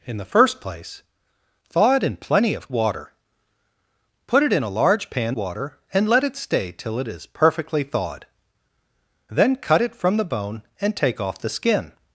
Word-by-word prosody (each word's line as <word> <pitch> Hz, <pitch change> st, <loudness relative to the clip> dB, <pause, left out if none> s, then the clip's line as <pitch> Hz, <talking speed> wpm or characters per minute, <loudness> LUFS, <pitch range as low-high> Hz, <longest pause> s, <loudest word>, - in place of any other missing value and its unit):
In 120 Hz, -3 st, -7 dB
the 100 Hz, -, -8 dB
first 255 Hz, -, +5 dB
place, -, -, -11 dB, 0.7 s
thaw 265 Hz, -, +5 dB
it 270 Hz, -, +1 dB
in -, -, -1 dB
plenty 210 Hz, +1 st, +2 dB
of -, -, -13 dB
water. 110 Hz, -4 st, -2 dB, 1.1 s
Put 275 Hz, +4 st, +4 dB
it 295 Hz, -, +2 dB
in -, -, +3 dB
a 100 Hz, -2 st, -5 dB
large 200 Hz, -, +2 dB
pan 120 Hz, -2 st, -2 dB
water 110 Hz, +6 st, -6 dB
and 195 Hz, +2 st, +2 dB
let 250 Hz, +4 st, +5 dB
it 280 Hz, -, -3 dB
stay 90 Hz, -2 st, -2 dB
till 115 Hz, +4 st, -6 dB
it 130 Hz, -, -4 dB
is 110 Hz, -, -10 dB
perfectly 160 Hz, -1 st, +1 dB
thawed. 140 Hz, -, -5 dB, 1.0 s
Then 265 Hz, -, +3 dB
cut 255 Hz, -, +3 dB
it 240 Hz, -, -2 dB
from 180 Hz, +3 st, +1 dB
the 220 Hz, -, +1 dB
bone 105 Hz, -, -5 dB, 0.2 s
and 205 Hz, +1 st, -1 dB
take 130 Hz, -6 st, 0 dB
off 95 Hz, -1 st, -4 dB
the -, -, -4 dB
skin. -, -, 0 dB
155 Hz, 185 wpm, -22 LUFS, -, 1.1 s, first